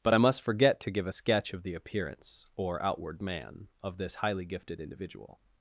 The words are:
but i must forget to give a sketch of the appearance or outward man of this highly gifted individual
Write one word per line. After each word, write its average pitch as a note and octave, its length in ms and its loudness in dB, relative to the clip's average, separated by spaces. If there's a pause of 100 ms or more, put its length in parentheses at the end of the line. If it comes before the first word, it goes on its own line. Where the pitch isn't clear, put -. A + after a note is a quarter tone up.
but A2 120 8
i A2 40 8
must B2+ 240 6
forget A#2+ 400 4
to G#2+ 100 -4
give F#2 160 -2
a F#2+ 60 -4
sketch - 420 0
of F2+ 100 -10
the F#2 100 -6
appearance - 720 -8 (100)
or F2+ 280 -2
outward E2 380 -4
man F2 460 -8 (160)
of F#2 140 -6
this F#2 180 -6
highly G2 300 -2
gifted F2 340 -8
individual B1 600 -12 (220)